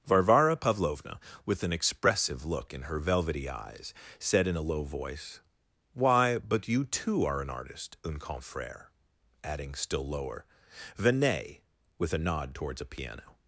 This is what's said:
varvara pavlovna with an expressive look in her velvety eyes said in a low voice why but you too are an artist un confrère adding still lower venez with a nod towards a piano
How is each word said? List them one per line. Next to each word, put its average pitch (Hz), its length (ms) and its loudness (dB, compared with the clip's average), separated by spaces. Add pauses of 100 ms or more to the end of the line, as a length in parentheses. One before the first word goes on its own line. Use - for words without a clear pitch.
varvara 123 520 6
pavlovna 90 600 -2 (260)
with 98 180 0
an 90 80 0
expressive 82 760 0
look 80 280 -4
in 67 100 -10
her 76 160 -4
velvety 80 480 0
eyes 53 460 -12 (260)
said 92 280 4
in 87 80 2
a 80 60 -2
low 78 220 -2
voice 69 580 -8 (520)
why 123 460 4
but 110 300 0
you 127 180 2
too 151 400 0
are 69 160 0
an 69 80 -6
artist - 540 -10
un 78 140 -4
confrère - 680 -8 (560)
adding 71 320 -6
still 69 320 -2
lower 69 380 -4 (500)
venez 120 680 2 (360)
with 82 160 0
a 87 40 0
nod 78 380 -2
towards 71 260 -6
a 69 40 -6
piano - 500 -12 (120)